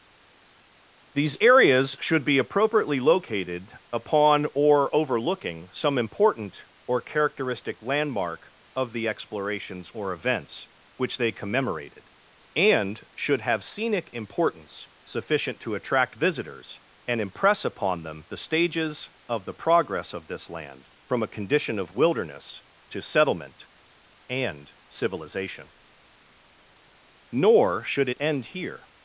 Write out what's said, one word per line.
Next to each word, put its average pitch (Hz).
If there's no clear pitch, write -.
These 143
areas 185
should 160
be 139
appropriately 170
located 101
upon 147
or 143
overlooking 117
some 139
important 117
or 123
characteristic 127
landmark 117
of 123
the 113
explorations 101
or 101
events 90
which 127
they 117
commemorated, 101
and 120
should 139
have 110
scenic 208
importance 113
sufficient 139
to 110
attract 127
visitors 113
and 117
impress 190
upon 95
them 78
the 98
stages 160
of 110
the 98
progress 139
of 82
this -
land 71
from 120
a 107
condition 110
of 95
wilderness 110
to 101
settlement 98
and 98
civilization. 92
Nor 123
should 127
it 123
end 143
here. 139